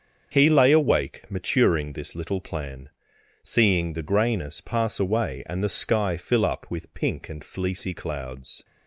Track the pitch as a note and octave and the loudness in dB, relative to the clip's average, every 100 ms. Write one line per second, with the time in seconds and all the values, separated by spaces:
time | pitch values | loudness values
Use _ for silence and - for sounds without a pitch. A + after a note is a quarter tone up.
0 | _ _ _ D3 D#3 D3+ C3 D#3 C3+ D#2+ | _ _ _ 4 6 6 6 4 4 0
1 | C#2 - - F#2+ - B2+ A2 D#2+ D2 C#2+ | 0 -10 -8 -6 -2 2 4 4 -2 -6
2 | D2 E2+ E2 G2 - D#2+ C#2+ C2+ C2+ _ | -8 -8 -4 -6 -4 -6 -6 -10 -16 _
3 | _ _ _ _ - - A2 F2+ E2+ D#2+ | _ _ _ _ -2 2 4 4 0 -4
4 | D2+ G2 A#2 G#2+ D2 - - A#2 A2+ - | 0 0 2 -2 -4 -8 -4 -2 -2 -2
5 | F#2+ A2 F#2 C2+ - F2+ G2+ - - A2 | 0 0 -2 -6 -6 -2 2 2 2 0
6 | G2+ E2+ - A#2 F#2 C2 - E2 - - | 0 -4 0 2 2 -2 -6 -8 -8 -6
7 | C#3+ D2 - D2+ - - F#2 F#2 F#2+ F2 | -4 -4 -8 -10 -10 -4 -4 -2 -4 -6
8 | E2 C#2+ C2 C2 C2 - _ _ | -6 -6 -8 -10 -10 -12 _ _